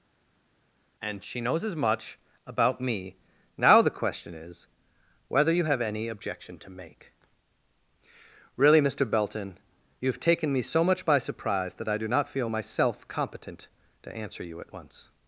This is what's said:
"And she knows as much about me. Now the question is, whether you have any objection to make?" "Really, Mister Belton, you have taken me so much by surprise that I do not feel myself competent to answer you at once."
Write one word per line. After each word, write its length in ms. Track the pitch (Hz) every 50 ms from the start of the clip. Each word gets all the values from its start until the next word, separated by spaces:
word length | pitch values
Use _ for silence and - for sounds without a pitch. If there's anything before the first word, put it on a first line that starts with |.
| _ _ _ _ _ _ _ _ _ _ _ _ _ _ _ _ _ _ _ _
"And 220 | - 107 104 98
she 180 | - - - 123
knows 240 | 117 120 139 165 196
as 120 | 220 180
much 420 | 156 131 110 113 - - - - _ _ _ _ _ _
about 340 | - 117 123 117 123 131 -
me. 360 | 127 127 117 98 92 92 - _ _ _ _ _ _ _ _
Now 260 | - 117 135 190 233
the 80 | 208 151
question 440 | - - 120 101 - - - 95 85
is, 340 | 80 80 87 87 - - _ _ _ _ _ _ _ _ _ _ _ _ _
whether 240 | - 131 151 160
you 120 | 165 175 160
have 160 | 156 143 120
any 280 | 120 107 107 107 113 113
objection 500 | 113 101 - 101 90 - - - 92 87
to 120 | - 98
make?" 420 | 92 90 87 80 - _ - - _ _ _ _ _ _ _ _ _ _ _ _ _ _ _ _ _ _ _ _ - - - - - - - _ _
"Really, 240 | - 135 147 156 156
Mister 240 | 143 139 135 - 135
Belton, 540 | 110 110 110 107 104 - 110 101 98 90 - _ _ _ _ _ _ _ _
you 80 | 123 131
have 120 | 120 -
taken 320 | - 165 170 165 - 147
me 80 | 135 131
so 220 | 123 - - 165
much 220 | 170 180 185 - -
by 160 | - 147 131
surprise 540 | - - 127 - - 120 101 95 92 92 -
that 140 | - 113 107
I 100 | 104 107
do 100 | 110 107
not 200 | 120 139 139 -
feel 220 | - 135 123 113
myself 580 | 110 110 110 - - - 143 123 110 - - -
competent 600 | - 156 143 - - - - - 87 - - - _ _ _ _ _ _ -
to 100 | - 92
answer 280 | 110 - 95 - -
you 160 | 92 85 82 85
at 160 | - -
once." 380 | - 90 80 - - - - - _ _ _